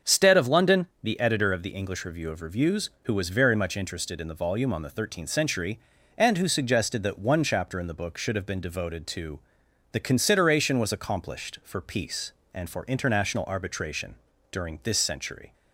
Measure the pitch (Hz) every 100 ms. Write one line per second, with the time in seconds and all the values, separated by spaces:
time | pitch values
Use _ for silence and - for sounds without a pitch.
0 | - - 190 185 123 160 185 190 180 _
1 | 113 - 117 110 101 90 90 98 95 92
2 | 92 85 80 80 80 101 156 202 - _
3 | - 101 90 101 131 107 92 101 92 87
4 | - 85 80 80 87 104 135 82 73 -
5 | 107 - 78 - 156 - 87 110 _ _
6 | _ - 233 180 180 - 123 120 110 117
7 | 98 92 104 156 147 101 90 92 87 80
8 | 87 - - 107 95 95 87 87 85 82
9 | 76 - 80 71 _ _ _ _ _ 110
10 | - 127 - 202 170 151 - 131 107 104
11 | - 98 78 64 - - - 95 - -
12 | 78 - - _ _ 92 87 92 - 127
13 | 135 104 98 110 - 95 92 - 78 73
14 | - - _ _ _ 95 87 78 - 101
15 | - 71 - - - _ _